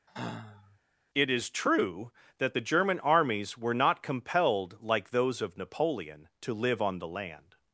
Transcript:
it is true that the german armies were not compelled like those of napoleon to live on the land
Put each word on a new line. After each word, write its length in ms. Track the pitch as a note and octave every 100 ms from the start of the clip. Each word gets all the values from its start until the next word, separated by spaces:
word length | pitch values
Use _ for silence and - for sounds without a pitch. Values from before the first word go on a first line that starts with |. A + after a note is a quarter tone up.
| _ A#2+ A#2 A2+ A2 G2+ G2+ G2+ _ _ _
it 140 | C#3+ C#3
is 220 | B2 -
true 600 | - C4+ D#4+ G#2 E2+ A#2+ _ - _
that 160 | C3
the 80 | B2+
german 400 | A2+ D#3+ G3 F3+
armies 580 | C#3 E3 C#3+ G#2 G2+ -
were 160 | A#2
not 280 | A#2+ C#3+ F3
compelled 760 | - C3 - F3 D#3+ G2+ F2+ -
like 300 | A2 A2 -
those 320 | B2 B2+ A#2+
of 160 | G#2 F2+
napoleon 720 | F2+ - D#3+ B2 D#2 D2+ D#2+ _
to 120 | -
live 260 | G#2+ B2 A2+
on 200 | G2+ F2+
the 80 | E2+
land 480 | F#2 F#2 D2+ D2+ _ _